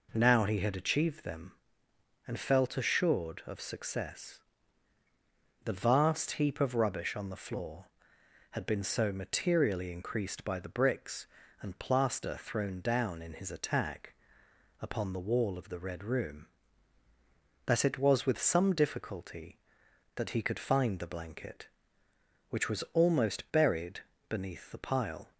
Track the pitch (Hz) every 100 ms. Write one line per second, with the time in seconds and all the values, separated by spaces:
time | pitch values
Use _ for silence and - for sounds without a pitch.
0 | _ 113 120 120 101 104 104 92 - 147
1 | 165 139 - 80 78 _ _ _ _ _
2 | _ _ - 110 - 135 131 - - -
3 | 175 117 82 82 - 95 - - - 123
4 | 80 - - - _ _ _ _ _ _
5 | _ _ _ _ _ _ - 95 117 131
6 | 156 151 - - 147 - 135 120 107 90
7 | 85 107 98 92 - 107 85 85 - _
8 | _ _ _ _ _ - 95 104 98 -
9 | 107 95 - - 175 170 127 92 90 87
10 | - 113 95 - - 92 90 - 131 -
11 | - - - - - _ 101 - - 131
12 | 131 - 95 71 - 110 101 92 117 120
13 | 110 85 82 82 92 87 - 139 82 -
14 | - _ _ - _ _ _ _ 110 113
15 | 101 92 95 123 110 90 - 87 92 87
16 | 101 127 82 73 - _ _ _ _ _
17 | _ _ _ _ _ _ - 120 139 131
18 | 139 135 - 120 - 175 196 160 147 -
19 | - 95 - 85 82 - _ _ _ _
20 | _ - 110 117 - 104 - 139 123 92
21 | 85 85 82 80 - - - _ _ _
22 | _ _ _ _ _ 113 - 107 - 165
23 | 170 160 107 - - 156 147 82 85 -
24 | - _ _ 104 95 85 - - - 135
25 | 98 80 -